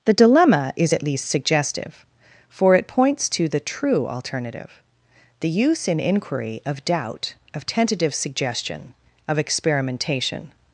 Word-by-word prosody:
The 220 - +6
dilemma 230 - +6
is 165 -1 +2
at - - 0
least 140 -3 -3
suggestive, 150 0 -1 0.4
for 190 -1 +5
it - - 0
points 275 +3 +2
to 170 - 0
the 150 -1 -2
true 260 - -1
alternative: 125 -2 -9 0.6
the 160 - -3
use 240 - +1
in 165 -4 0
inquiry 135 - -3
of 140 0 -6
doubt, 170 0 -3 0.2
of 150 -2 -9
tentative 215 -7 0
suggestion, 135 -5 -4 0.4
of 155 0 0
experimentation. 135 -3 -1
155 Hz, 135 wpm, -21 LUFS, 135-195 Hz, 0.6 s, The